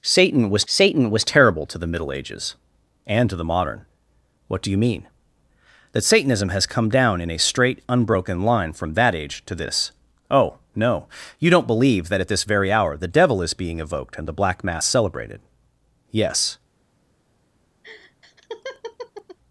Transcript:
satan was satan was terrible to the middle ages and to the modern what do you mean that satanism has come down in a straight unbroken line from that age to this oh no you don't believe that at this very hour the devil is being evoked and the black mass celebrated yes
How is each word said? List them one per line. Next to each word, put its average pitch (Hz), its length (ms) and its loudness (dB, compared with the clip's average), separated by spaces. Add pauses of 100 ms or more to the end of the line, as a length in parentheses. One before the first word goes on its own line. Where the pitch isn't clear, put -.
satan 147 480 2
was 101 160 2
satan 147 460 2
was 107 140 0
terrible 98 420 4
to - 140 -12
the 85 80 -6
middle 80 260 -4
ages 67 420 -10 (520)
and 110 240 2
to 92 60 -6
the 85 80 -4
modern 82 420 -2 (600)
what 92 140 -4
do 104 100 -4
you 98 60 0
mean 110 320 -2 (840)
that 110 120 -2
satanism 123 460 2
has 92 160 -2
come 113 240 -2
down 120 280 2
in 85 120 -4
a 80 80 -6
straight - 500 0
unbroken 101 540 0
line 101 320 0
from 78 180 -6
that 110 220 2
age 73 320 -10
to 95 80 -8
this - 380 -6 (380)
oh 123 280 2 (160)
no 107 340 0 (300)
you 165 100 2
don't 170 180 4
believe 113 420 2
that 95 120 0
at 90 80 -4
this 101 160 -2
very 101 260 0
hour 90 280 0
the 87 100 -6
devil 143 320 4
is 82 140 -4
being 82 260 -6
evoked 73 380 -8
and 80 100 -8
the 80 80 -10
black 95 260 -2
mass 85 220 -4
celebrated 65 600 -2 (680)
yes - 480 -2 (3000)